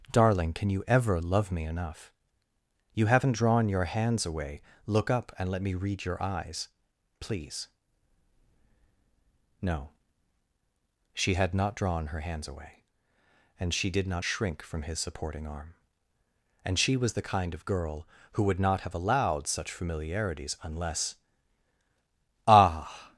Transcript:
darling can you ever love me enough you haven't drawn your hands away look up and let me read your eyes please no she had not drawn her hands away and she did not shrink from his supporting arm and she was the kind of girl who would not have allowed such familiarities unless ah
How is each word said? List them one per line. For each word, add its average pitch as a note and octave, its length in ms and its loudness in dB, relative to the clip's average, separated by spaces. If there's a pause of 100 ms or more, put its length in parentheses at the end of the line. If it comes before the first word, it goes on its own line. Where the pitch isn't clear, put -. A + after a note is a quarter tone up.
darling G2+ 440 6
can G2+ 160 0
you F#2+ 180 0
ever A2+ 340 4
love F#2+ 300 2
me E2 120 -2
enough D#2+ 480 -8 (840)
you A2 120 2
haven't B2 320 4
drawn A2+ 320 4
your F#2 160 2
hands A2+ 400 0
away D2+ 360 -6 (240)
look G#2 240 2
up B2 300 0
and F#2 100 -2
let F#2 120 -2
me G2 120 -2
read G2 300 -4
your F2+ 180 -4
eyes F2+ 460 -4 (520)
please D#2 500 -8 (1900)
no D#2+ 300 -4 (1200)
she - 220 0
had F#2 180 2
not G2 220 0
drawn E2+ 320 -2
her D#2 140 -6
hands D#2 260 -6
away - 360 -18 (760)
and F2 140 -2
she - 160 -2
did F#2 180 0
not F2+ 180 -4
shrink - 400 -4
from D#2+ 200 -8
his D#2 160 -6
supporting D2+ 460 -8
arm D2+ 300 -12 (920)
and F#2 120 -2
she C3 200 2
was B2 160 0
the G2+ 80 -4
kind F2+ 340 -4
of D#2 80 -16
girl D#2+ 420 -4 (280)
who A2+ 100 -2
would G2 160 2
not F#2+ 220 2
have - 120 -8
allowed F2+ 540 0
such - 240 -6
familiarities D#2+ 920 -6
unless E2 540 -6 (1300)
ah F#2 600 6 (100)